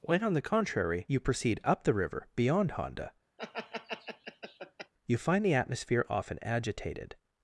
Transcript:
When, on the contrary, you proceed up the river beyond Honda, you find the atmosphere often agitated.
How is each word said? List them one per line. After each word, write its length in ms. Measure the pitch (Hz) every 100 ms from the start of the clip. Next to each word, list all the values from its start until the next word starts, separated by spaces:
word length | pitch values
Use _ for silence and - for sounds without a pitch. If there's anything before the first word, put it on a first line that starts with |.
When, 200 | - 175
on 100 | 226
the 80 | 160
contrary, 680 | - 220 208 113 85 87 -
you 140 | 135
proceed 400 | - 127 123 101
up 220 | - 185
the 100 | -
river 320 | 107 82 - -
beyond 380 | - 120 180 185
Honda, 400 | - 69 64 - _ _ _ 226 233 - 226 - 226 - - - _ - - 180 - - _ -
you 100 | 120
find 260 | - 190
the 120 | 208
atmosphere 500 | 135 - 131 - 120 -
often 260 | 104 - -
agitated. 720 | - 117 113 - 85 - - - _ _